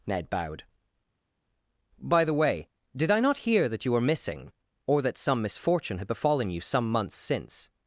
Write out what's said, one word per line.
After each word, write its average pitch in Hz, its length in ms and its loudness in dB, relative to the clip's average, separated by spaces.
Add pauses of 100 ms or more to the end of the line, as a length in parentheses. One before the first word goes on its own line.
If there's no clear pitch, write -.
Ned 90 240 -4
bowed. 80 340 -6 (1300)
"By 156 260 2
the 151 100 0
way, 139 340 0 (280)
did 156 160 0
I 214 80 4
not 277 180 2
hear 208 320 2
that 110 160 -4
you 123 60 2
were 120 100 4
missing, 101 500 -2 (340)
or 147 160 4
that 123 160 -2
some 127 240 0
misfortune 110 560 0
had 98 100 -6
befallen 127 420 0
you 85 120 -2
some 120 280 0
months 110 260 -2
since? - 540 -6 (160)